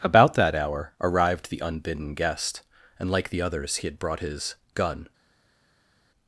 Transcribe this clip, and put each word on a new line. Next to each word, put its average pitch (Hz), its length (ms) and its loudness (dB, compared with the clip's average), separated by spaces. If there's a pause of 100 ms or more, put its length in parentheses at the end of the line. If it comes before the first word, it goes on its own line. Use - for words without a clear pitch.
About 113 300 8
that 82 220 2
hour 73 440 -4
arrived 87 520 2
the - 100 -6
unbidden 76 540 -6
guest, - 480 -4 (340)
and 92 140 -4
like 92 180 0
the 87 140 -2
others 80 340 -4
he - 100 -6
had 76 120 -10
brought 80 200 -4
his 73 360 -8 (180)
"gun." 80 340 -4 (1200)